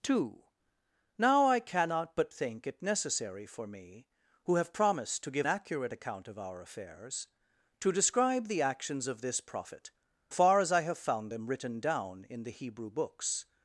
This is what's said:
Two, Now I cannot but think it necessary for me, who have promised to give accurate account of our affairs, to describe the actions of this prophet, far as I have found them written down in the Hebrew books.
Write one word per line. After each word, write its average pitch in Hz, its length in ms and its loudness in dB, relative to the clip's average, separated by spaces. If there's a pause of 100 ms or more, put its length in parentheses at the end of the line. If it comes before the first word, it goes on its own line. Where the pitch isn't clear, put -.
Two, 156 420 0 (720)
Now 269 260 6
I 254 140 6
cannot 165 560 0
but 156 180 2
think 120 320 -6
it - 160 -8
necessary 120 640 -2
for 107 220 -10
me, 98 400 -16 (380)
who 175 100 4
have 170 180 0
promised 196 500 2
to 151 80 -6
give 139 160 0
accurate 151 460 -2
account 107 360 -8
of 104 100 -12
our 92 240 -8
affairs, 92 640 -12 (540)
to 190 120 4
describe 247 540 2
the 185 160 0
actions 135 460 -2
of 113 120 -6
this 123 200 -2
prophet, - 500 -10 (400)
far 190 300 6
as 175 120 2
I 175 100 6
have 160 160 -4
found 110 340 -2
them 113 180 -6
written 123 320 -4
down 98 500 -2
in 117 140 -10
the 117 80 -8
Hebrew 113 380 -10
books. - 560 -4 (200)